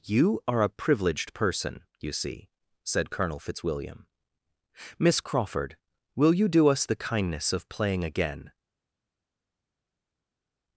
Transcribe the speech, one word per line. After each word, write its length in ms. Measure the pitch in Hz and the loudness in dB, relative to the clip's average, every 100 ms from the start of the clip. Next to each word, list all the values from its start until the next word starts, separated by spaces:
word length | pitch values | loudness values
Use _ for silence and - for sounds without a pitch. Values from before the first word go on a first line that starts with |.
"You 380 | - 110 180 226 - | 0 2 2 2 -2
are 160 | 120 | 2
a 60 | 104 | 0
privileged 680 | - - 123 90 76 - | 0 0 2 2 0 -8
person, 480 | - 104 - - - _ _ | -2 -2 0 -6 -8 _ _
you 140 | 73 | -8
see," 360 | - 71 55 - _ _ _ | -6 -8 -10 -16 _ _ _
said 260 | - 95 82 | -4 -2 -2
Colonel 300 | - 90 73 | -4 -4 -4
Fitzwilliam. 680 | - 85 85 73 71 82 - _ _ _ _ _ _ - - - | -8 -6 -4 -4 -8 -14 -20 _ _ _ _ _ _ -20 -20 0
"Miss 220 | 165 - | 2 2
Crawford, 580 | - 135 107 76 69 - _ _ _ | -2 -2 -2 -4 -6 -10 _ _ _
will 200 | - 156 | 2 4
you 160 | 175 214 | 4 4
do 180 | 160 147 | 6 6
us 180 | 139 | 4
the 200 | - 110 | -2 -4
kindness 500 | - 113 92 76 - | -2 0 0 -2 -4
of 160 | 90 - | -4 -6
playing 340 | - 104 95 | -4 -2 0
again? 500 | 85 92 80 71 - _ _ _ _ _ _ _ _ _ _ _ _ _ _ _ _ _ _ _ _ _ _ | -2 -2 -2 -4 -16 _ _ _ _ _ _ _ _ _ _ _ _ _ _ _ _ _ _ _ _ _ _